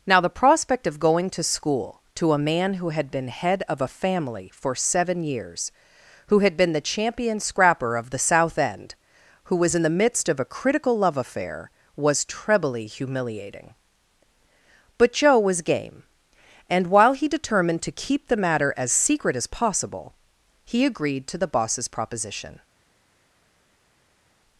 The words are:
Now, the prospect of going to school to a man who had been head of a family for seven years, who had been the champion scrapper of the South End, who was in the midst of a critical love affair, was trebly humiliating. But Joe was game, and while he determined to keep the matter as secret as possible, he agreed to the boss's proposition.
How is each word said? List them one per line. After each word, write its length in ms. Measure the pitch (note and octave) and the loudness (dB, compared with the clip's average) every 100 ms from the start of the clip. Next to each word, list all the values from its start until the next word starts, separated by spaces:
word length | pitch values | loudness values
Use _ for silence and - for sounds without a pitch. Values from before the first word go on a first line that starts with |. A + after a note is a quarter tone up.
| - | 4
Now, 120 | F#3+ | 2
the 100 | F3 | 2
prospect 580 | - C4 D#4+ - B3+ E3+ | 2 4 4 2 -2 -2
of 120 | D3+ | 0
going 300 | D#3+ E3 F#3 | 2 2 -2
to 120 | - | -4
school 580 | - - D3+ C3+ F#2+ - _ | -6 -4 -2 -2 -4 -12 _
to 160 | - E3 | -2 0
a 80 | D3 | 2
man 360 | D3 E3 F#3+ | 0 0 -2
who 140 | F#3 F3 | -2 -4
had 220 | D#3+ C#3 | -4 -4
been 160 | C3+ B2+ | -6 -8
head 360 | - F3+ F#3+ - | -4 -2 -2 -2
of 120 | C#3+ | -4
a 60 | C3 | -4
family 640 | - F#3+ F#3 C#3 A2 F#2+ | -2 -2 -2 -4 -8 -14
for 200 | - C#3 | -6 -6
seven 500 | B2+ - F3+ F3 F3+ | -2 0 0 0 -2
years, 480 | D#3 B2+ F2+ F2 - _ _ _ - - - | -2 -4 -8 -10 -12 _ _ _ -20 -20 2
who 120 | G#3 | 4
had 180 | G3 D#3+ | 4 4
been 160 | F3 | 2
the 80 | D#3 | 2
champion 580 | - - A3+ A#3 A#3 G#3+ | -2 -2 -4 -2 -4 -2
scrapper 560 | - - F3+ E3 A#2+ | -4 4 4 4 -2
of 140 | A#2 A#2+ | -2 -4
the 100 | B2+ | -4
South 380 | - E3 E3 D#3+ | 2 4 2 0
End, 380 | C3 G2 G2 - _ _ _ _ | -2 -2 -16 -20 _ _ _ _
who 100 | - | -4
was 200 | F3+ E3+ | 2 2
in 80 | E3+ | 2
the 80 | D#3 | 2
midst 360 | E3+ A3+ - - | 2 0 0 -2
of 120 | C#3 | -2
a 60 | |
critical 520 | B2+ - C4 D4 C4+ A3+ | -2 -2 0 0 0 2
love 200 | F#3 C#3+ | 2 0
affair, 520 | A#2+ A2 F2 D#2 E2+ _ _ | -6 -6 -8 -10 -14 _ _
was 300 | - D3 C#3 | 0 0 0
trebly 600 | - - - G#3 D3+ A#2+ G#2+ | -4 -8 0 2 2 -4 -10
humiliating. 880 | - C3+ C3 B2 G#2+ G2+ - - _ _ _ _ _ _ _ _ _ _ _ _ _ | -8 -6 -4 -6 -8 -12 -16 -20 _ _ _ _ _ _ _ _ _ _ _ _ _
But 160 | A#3+ | 2
Joe 240 | - D4 B3 | 4 4 6
was 240 | G3 F3 | 4 0
game, 420 | - B2 A2 - _ _ _ _ _ - _ | 0 -2 -2 -18 _ _ _ _ _ -20 _
and 180 | F3+ F3 | -2 4
while 260 | G3+ A3+ | 6 6
he 140 | C4+ D4+ | 4 -2
determined 540 | D#4 - G#3 E3+ E3 | -2 0 0 2 -2
to 80 | - | -6
keep 360 | - - C#4 - | -10 -4 -4 0
the 100 | A3+ | 0
matter 360 | F3+ D#3 C#3 | 2 2 0
as 160 | - B2 | 0 -2
secret 440 | - - D4 F#3 | 0 2 0 0
as 120 | B2+ - | -2 -6
possible, 680 | - A3+ F3+ G#2+ F#2 - _ _ _ _ _ | -2 -2 -2 -6 -10 -14 _ _ _ _ _
he 220 | - A#3 | -4 0
agreed 420 | C#4 A3 D3 C3+ C3+ | 0 0 -2 -2 -6
to 100 | F3 | -6
the 100 | F3 | -2
boss's 400 | B2 A2+ - A#2 | 0 -2 -4 -6
proposition. 720 | - A2 A#2 G#2+ - D#2 - _ _ _ _ _ _ _ _ _ _ _ _ _ _ _ _ _ _ _ | -6 -6 -6 -8 -10 -14 -18 _ _ _ _ _ _ _ _ _ _ _ _ _ _ _ _ _ _ _